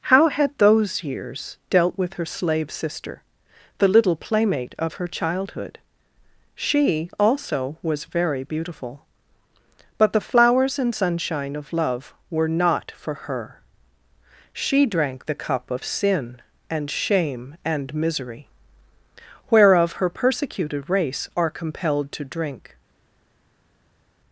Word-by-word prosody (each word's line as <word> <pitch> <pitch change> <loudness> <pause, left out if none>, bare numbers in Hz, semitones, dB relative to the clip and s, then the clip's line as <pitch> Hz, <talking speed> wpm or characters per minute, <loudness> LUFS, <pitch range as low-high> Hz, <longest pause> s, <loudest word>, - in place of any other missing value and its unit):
How 275 +5 +8
had 290 -2 +1
those 210 -3 +5
years 140 -4 -7
dealt 180 -1 +3
with 185 0 -2
her 170 - -3
slave 160 -2 -2
sister, 155 -2 -7 0.6
the 195 - +5
little 195 -3 +5
playmate 195 - -1
of 165 0 -3
her 180 -2 -4
childhood? 180 +3 -4 0.8
She, 175 - +1
also, 160 - +1
was 155 -3 -3
very 160 -6 -1
beautiful; 155 -3 -7 0.9
but 215 -1 +4
the 215 - +3
flowers 250 +4 +4
and 240 -3 0
sunshine 170 -7 -2
of 150 +2 -9
love 135 -6 -2 0.2
were 160 0 0
not 165 -1 +1
for - - -6
her. - - -8 0.9
She 280 0 +3
drank 150 - -2
the 150 - -2
cup 130 -4 -4
of 125 +1 -4
sin, 135 - -1 0.3
and 150 -3 -3
shame, 145 - -1
and 150 -4 -3
misery, 150 -5 -4 1.0
whereof 195 -7 +7
her 180 - 0
persecuted 175 - -2
race 175 -8 -1
are 165 -2 +2
compelled 150 -3 -3
to 145 - -6
drink. 145 -2 -7
165 Hz, 120 wpm, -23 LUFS, 145-195 Hz, 1.0 s, How